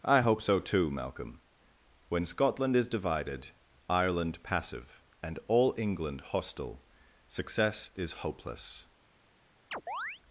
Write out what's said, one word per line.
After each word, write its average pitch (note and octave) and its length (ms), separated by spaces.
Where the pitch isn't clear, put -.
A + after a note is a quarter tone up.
"I C3 160
hope A2+ 220
so G2 200
too, F2+ 280
Malcolm. C2 520
When F2 180
Scotland C3 500
is B2 120
divided, D#2 600
Ireland F2 540
passive, - 600
and E2 260
all B2 300
England E2 440
hostile, C2+ 540
success - 680
is F2 180
hopeless. - 640